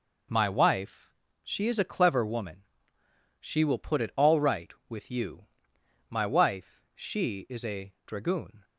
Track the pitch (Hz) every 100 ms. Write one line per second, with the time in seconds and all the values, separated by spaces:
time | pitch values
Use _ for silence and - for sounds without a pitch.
0 | _ _ _ 113 104 101 170 107 98 -
1 | _ _ _ _ - - 214 220 180 -
2 | 180 135 107 117 92 90 _ _ _ _
3 | _ _ _ _ - 156 156 123 - 143
4 | 113 - 147 160 143 98 82 - _ 110
5 | - 123 98 82 104 _ _ _ _ _
6 | _ 113 104 147 147 98 - _ _ -
7 | - 208 156 98 - 123 113 101 98 _
8 | - 104 165 175 87 - _